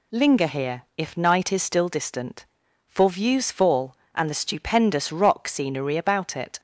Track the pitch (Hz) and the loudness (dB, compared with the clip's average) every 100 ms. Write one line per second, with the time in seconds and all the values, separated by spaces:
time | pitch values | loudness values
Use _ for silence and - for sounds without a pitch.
0 | _ 226 285 254 160 147 131 123 _ - | _ 0 4 4 2 0 -4 -6 _ -8
1 | 127 - 175 180 - 190 - 175 175 156 | -8 0 2 2 2 -2 0 0 0 -2
2 | - 127 123 - - _ _ _ _ - | -4 -8 -10 -12 -20 _ _ _ _ 2
3 | 190 180 220 262 247 - 185 135 131 _ | 2 2 0 0 -2 2 2 2 -2 _
4 | _ - 156 147 - 175 - 226 226 147 | _ -4 -4 -4 -6 -8 0 2 4 0
5 | - 160 196 - - - 139 135 139 156 | -4 2 2 2 -4 -6 -6 -4 -4 -2
6 | 196 202 180 139 - - | 0 -2 -4 -8 -10 -12